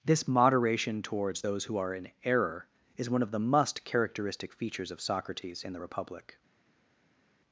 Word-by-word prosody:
This 160 -1 +4
moderation 120 -4 +5
towards 100 -5 -3
those 100 -1 -2
who 110 - -4
are 95 -1 -2
in 95 -1 -9
error 125 0 +1 0.3
is 125 -1 -4
one 125 0 +2
of 115 -4 -1
the 110 - -2
must 130 +4 +3
characteristic 105 -4 -2
features 105 -6 -6
of - - -14
Socrates 85 -2 -4
in 95 - -9
the 90 - -10
Republic. 90 - -9
110 Hz, 160 wpm, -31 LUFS, 95-125 Hz, 0.3 s, moderation